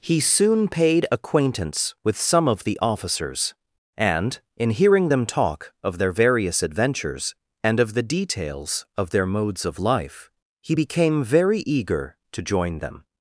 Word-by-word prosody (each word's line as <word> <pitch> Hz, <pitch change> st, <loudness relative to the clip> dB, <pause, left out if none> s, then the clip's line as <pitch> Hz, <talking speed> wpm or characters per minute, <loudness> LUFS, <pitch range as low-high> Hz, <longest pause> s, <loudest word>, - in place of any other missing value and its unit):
He 165 Hz, -1 st, +1 dB
soon 210 Hz, +7 st, +5 dB
paid 165 Hz, -1 st, +3 dB
acquaintance 125 Hz, -, 0 dB
with 110 Hz, -1 st, 0 dB
some 170 Hz, +6 st, +4 dB
of 110 Hz, -7 st, 0 dB
the -, -, -3 dB
officers, -, -, -1 dB, 0.4 s
and, 120 Hz, +6 st, 0 dB, 0.2 s
in 115 Hz, 0 st, 0 dB
hearing 195 Hz, -, +5 dB
them 135 Hz, -5 st, +2 dB
talk -, -, -3 dB
of 95 Hz, -3 st, -4 dB
their 95 Hz, -1 st, 0 dB
various 115 Hz, -5 st, +3 dB
adventures, 125 Hz, -, -2 dB, 0.3 s
and 110 Hz, +2 st, +2 dB
of 110 Hz, -3 st, 0 dB
the 120 Hz, +1 st, 0 dB
details 80 Hz, -, -4 dB
of 100 Hz, -4 st, -3 dB
their 95 Hz, -, +1 dB
modes 105 Hz, 0 st, -3 dB
of -, -, -5 dB
life, -, -, -3 dB, 0.3 s
he 160 Hz, -, -3 dB
became 160 Hz, -2 st, +1 dB
very 185 Hz, -, +3 dB
eager 140 Hz, -, -3 dB
to -, -, -7 dB
join 85 Hz, -5 st, -2 dB
them. 70 Hz, -, -11 dB
120 Hz, 155 wpm, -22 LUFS, 100-165 Hz, 0.4 s, soon